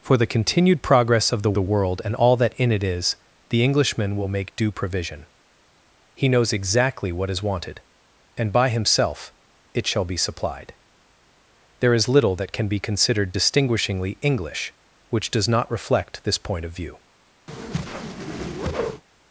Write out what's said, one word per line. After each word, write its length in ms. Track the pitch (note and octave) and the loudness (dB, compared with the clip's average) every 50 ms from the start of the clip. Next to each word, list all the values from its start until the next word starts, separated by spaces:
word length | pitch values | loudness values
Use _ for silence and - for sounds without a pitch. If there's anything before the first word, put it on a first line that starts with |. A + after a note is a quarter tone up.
For 160 | _ - C3+ | _ 4 4
the 80 | A#2 A#2+ | 4 4
continued 560 | - - A#2 G#2+ - - F3+ F3+ F#3 F#3 C#3+ | 2 2 0 0 2 2 4 6 6 4 2
progress 500 | - - C3 B2 A#2+ A#2 A#2+ A2 - - | 4 4 4 6 6 6 4 4 4 0
of 120 | - G#2+ G#2 | -2 0 0
the 100 | A2 G2 | 2 2
the 100 | G2+ F#2+ | 2 2
world 380 | F2+ G#2 G2+ G2 F#2 F#2 F#2 - | 2 2 2 2 0 -2 -2 -4
and 100 | G#2 A2+ | -6 0
all 220 | - A#2+ B2 B2+ | 4 4 4 6
that 180 | A#2+ B2 A2 - - | 4 2 0 2 0
in 120 | B2+ A#2+ | 2 2
it 140 | A2 G2 G2+ | 2 2 0
is, 320 | F#2+ F2+ F2+ F2 - - _ _ _ _ _ _ _ | 0 -2 -2 -2 -4 -6 _ _ _ _ _ _ _
the 160 | - A#2 A#2+ | 0 2 2
Englishman 500 | C3+ C#3 D3 C3+ - - - G#2+ G2+ G2+ | 4 4 2 2 2 0 -2 -2 -2 -2
will 140 | G2+ G2+ G2 | -2 -2 -2
make 260 | G2 G2 G2 - _ | -2 -4 -4 -6 _
due 140 | - A2+ G#2+ | -2 -2 -2
provision. 560 | G2+ - - F#2 F#2 F#2 E2+ - D2+ D2 - _ _ _ _ _ _ _ _ _ _ _ _ _ _ _ _ _ _ | 0 -4 -6 -4 -2 -4 -4 -6 -10 -12 -16 _ _ _ _ _ _ _ _ _ _ _ _ _ _ _ _ _ _
He 140 | - C3+ C3+ | -2 0 2
knows 240 | B2+ B2 A#2 G#2+ | 4 4 2 2
exactly 600 | A2+ G2+ F#2+ F#2+ G2+ A#2+ B2 C3+ - - - F#2 | 0 -2 -2 2 2 2 2 2 -2 -4 -6 -4
what 180 | E2+ F2 F#2+ F#2+ | -2 -2 -2 -2
is 120 | F#2+ F2+ | -2 -4
wanted, 380 | G2+ G#2 G2 F2 - - - - _ _ _ _ _ _ _ _ _ _ _ | -2 -4 -4 -4 -6 -10 -14 -16 _ _ _ _ _ _ _ _ _ _ _
and 160 | - A#2 G#2 | -4 -4 2
by 160 | F#2+ B2 B2+ C3 | 2 2 2 2
himself 640 | A2+ A#2+ G#2 - - - A#2+ F2 D2 - - - _ _ _ _ _ _ _ _ | 2 0 0 2 2 2 2 0 -2 -8 -14 -20 _ _ _ _ _ _ _ _
it 140 | _ B2 G#2+ | _ -4 -4
shall 180 | - - G#2+ F#2 | -2 -2 -2 -2
be 140 | F2 F#2 E2 | -2 -2 -4
supplied. 560 | - - - - - E2 C#2+ C#2 C#2 - - _ _ _ _ _ _ _ _ _ _ _ _ _ _ _ _ _ _ _ _ _ | -4 -4 -4 -4 -6 -6 -6 -8 -14 -18 -20 _ _ _ _ _ _ _ _ _ _ _ _ _ _ _ _ _ _ _ _ _
There 140 | B2+ B2 A#2+ | 2 4 4
is 160 | A#2 - - | 4 2 4
little 260 | B2+ C#3+ A#2+ G2+ F#2 | 4 6 6 4 0
that 160 | F2+ G2 - | 0 -4 -6
can 160 | - - G#2+ G2 | -4 -4 -2 -2
be 100 | G#2 G2 | -2 -2
considered 540 | - - G#2 F#2+ - - A#2 G#2 G2+ F#2 | -2 -4 -2 0 0 0 2 0 0 0
distinguishingly 880 | F#2 G2 - - - C#3+ C#3 B2 A#2 G#2 - - G2 F#2 F#2 F#2+ - _ | -2 -2 -2 2 2 2 2 2 0 0 0 -2 -4 -4 -4 -4 -6 _
English 540 | - C#3+ C#3+ G#2+ E2+ D2 - - - - _ _ _ _ _ _ _ _ | -2 -2 0 -2 -4 -8 -8 -8 -10 -10 _ _ _ _ _ _ _ _
which 200 | - A2+ - - | -2 -2 -2 -2
does 180 | - A2+ G2 A2+ | -2 -2 0 2
not 220 | A#2 A#2 B2+ - | 2 0 0 -2
reflect 540 | A#2 G#2 - - C3 G2+ F2 - - - _ | -6 -8 -2 0 0 0 0 -4 -14 -8 _
this 140 | G#2+ F#2+ - | -4 -4 -4
point 260 | _ - G2+ E2+ E2 | _ -6 -6 -6 -6
of 80 | E2+ | -8
view. 260 | E2 F#2 E2+ - - - _ _ _ _ _ _ _ _ _ - - - - - - - - - - - - - - - - - - - - - - - - - - - - - - - _ _ _ _ _ _ | -8 -8 -10 -10 -12 -18 _ _ _ _ _ _ _ _ _ -18 -16 -14 -14 -10 -8 -8 -8 -8 -12 -12 -12 -12 -12 -12 -12 -12 -10 -10 -10 -10 -10 -6 -6 -6 -4 -4 -6 -6 -8 -12 _ _ _ _ _ _